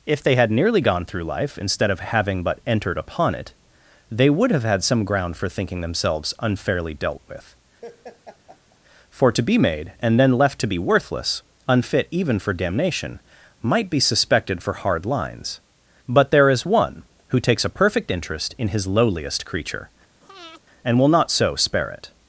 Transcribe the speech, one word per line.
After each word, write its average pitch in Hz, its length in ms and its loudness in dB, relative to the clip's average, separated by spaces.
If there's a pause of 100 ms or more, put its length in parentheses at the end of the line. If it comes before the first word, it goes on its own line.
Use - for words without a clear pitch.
If 147 180 -2
they 139 120 4
had 120 160 4
nearly 185 300 2
gone 90 240 0
through 87 180 -6
life 80 340 -6
instead 101 340 0
of 92 80 -2
having 98 440 -2
but 85 220 -2
entered 101 320 0
upon 120 380 -2
it, - 180 -12 (560)
they 120 200 4
would 208 220 2
have 143 120 0
had 101 200 0
some 113 220 2
ground 92 320 -2
for 98 100 -4
thinking 92 340 -6
themselves 82 580 -2
unfairly 95 540 -2
dealt 76 360 -6
with; - 260 -18 (1500)
for 127 220 2
to 123 120 0
be 214 140 2
made, 87 440 0
and 113 180 4
then 131 180 6
left 139 220 2
to 117 80 -2
be 92 120 -2
worthless, 127 640 -2 (240)
unfit 127 440 2
even 160 280 0
for 101 140 -2
damnation, 90 680 -4 (420)
might 185 280 -2
be 151 100 0
suspected 107 640 0
for 95 120 -4
hard 87 320 -2
lines; 82 540 -6 (480)
but 131 240 4
there 139 180 6
is 127 160 0
One 117 380 0 (240)
who 127 120 0
takes 117 260 0
a - 40 -2
perfect 208 400 0
interest 80 480 -6
in 110 120 -2
his 95 180 -2
lowliest 95 560 -2
creature, - 460 -8 (920)
and 120 160 2
will 135 100 6
not 160 220 4
so 82 240 0
spare 71 340 -2
it. - 220 -16 (180)